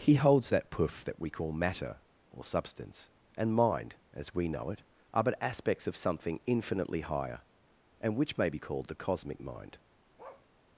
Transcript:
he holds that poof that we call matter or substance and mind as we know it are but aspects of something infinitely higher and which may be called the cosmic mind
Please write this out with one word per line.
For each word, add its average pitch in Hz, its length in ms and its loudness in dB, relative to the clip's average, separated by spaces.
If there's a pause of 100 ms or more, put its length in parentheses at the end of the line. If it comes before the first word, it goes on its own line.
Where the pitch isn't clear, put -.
he 147 140 8
holds 139 340 6
that - 220 2
poof - 340 0
that - 140 -6
we 80 100 -4
call 80 220 -4
matter 80 480 -2 (320)
or 64 120 -14
substance - 680 -4 (260)
and 110 160 0
mind 101 440 2 (180)
as - 180 -8
we 85 160 0
know 69 220 -4
it 104 100 -8 (320)
are 110 100 2
but 117 160 2
aspects - 460 -2
of 90 100 -4
something 85 520 -2
infinitely 104 540 0
higher 69 400 -4 (600)
and 110 160 -2
which 147 180 0
may 95 140 2
be 73 80 -4
called 69 300 -6
the 78 80 -8
cosmic 85 440 -4
mind 53 380 -12 (1000)